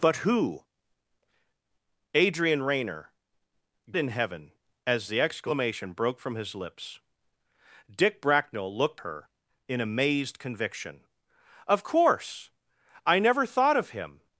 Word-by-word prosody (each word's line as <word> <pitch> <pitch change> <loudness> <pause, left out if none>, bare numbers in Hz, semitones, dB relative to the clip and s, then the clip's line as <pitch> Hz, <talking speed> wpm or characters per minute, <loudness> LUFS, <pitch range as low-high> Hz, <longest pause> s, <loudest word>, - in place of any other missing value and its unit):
"But 160 -1 +5
who" 225 +4 0 1.5
"Adrian 165 -6 +4
Rayner!" 130 - -3 0.8
"In 155 -6 +1
heaven!" 95 - -5 0.3
as 115 -5 0
the 110 - 0
exclamation 125 - -1
broke 120 +6 -2
from 130 -3 -7
his 105 -4 -7
lips - - -11 0.9
Dick 210 - +2
Bracknell 145 -9 +1
looked - - -1
her - - -11 0.4
in 125 -2 -3
amazed 130 +4 0
conviction. 125 -6 -7 0.6
"Of 205 0 +3
course, 330 +1 +2 0.6
I 175 +3 +6
never 245 +5 +4
thought 260 +6 +4
of - - 0
him!" - - -11
140 Hz, 115 wpm, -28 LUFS, 115-170 Hz, 1.5 s, I